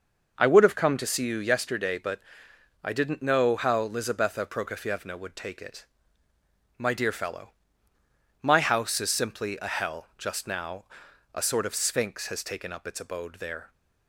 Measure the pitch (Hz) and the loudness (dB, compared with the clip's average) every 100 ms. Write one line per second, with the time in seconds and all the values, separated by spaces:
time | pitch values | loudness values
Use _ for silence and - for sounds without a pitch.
0 | _ _ _ - 123 180 202 - 156 135 | _ _ _ 2 8 10 10 4 0 0
1 | 120 - 120 113 104 123 - 113 98 90 | -2 -2 -2 -2 0 0 0 -4 -2 -2
2 | 98 98 - - - - _ _ 101 117 | -4 -6 -10 -20 -20 -20 _ _ -6 -2
3 | 143 151 135 135 120 117 131 113 110 113 | -2 -2 2 4 4 4 2 2 0 -2
4 | 113 113 107 - 101 - 104 104 110 101 | -4 0 0 0 -6 -6 -6 -6 -4 -4
5 | 95 90 92 - 104 92 98 - - _ | -6 -10 -10 -10 -10 -10 -14 -16 -20 _
6 | _ _ _ _ _ _ _ _ 123 120 | _ _ _ _ _ _ _ _ -2 2
7 | 117 - 90 87 98 _ _ _ _ _ | 0 0 -6 -8 -16 _ _ _ _ _
8 | _ _ _ _ 139 156 151 117 113 - | _ _ _ _ 4 4 6 2 2 -2
9 | 104 - 117 - 107 101 98 - 90 82 | -2 0 -2 -4 -8 -6 -6 -4 -4 -6
10 | - _ 101 - - 92 85 95 _ - | -14 _ -6 -6 -6 -6 -6 -10 _ -20
11 | - _ _ - - 120 104 - - 127 | -20 _ _ -4 0 0 -2 -2 0 0
12 | 107 - - 98 - 98 90 85 87 - | -2 -6 -8 -8 -6 -8 -8 -10 -10 -10
13 | - 90 87 90 87 82 - _ _ _ | -8 -8 -8 -10 -10 -10 -12 _ _ _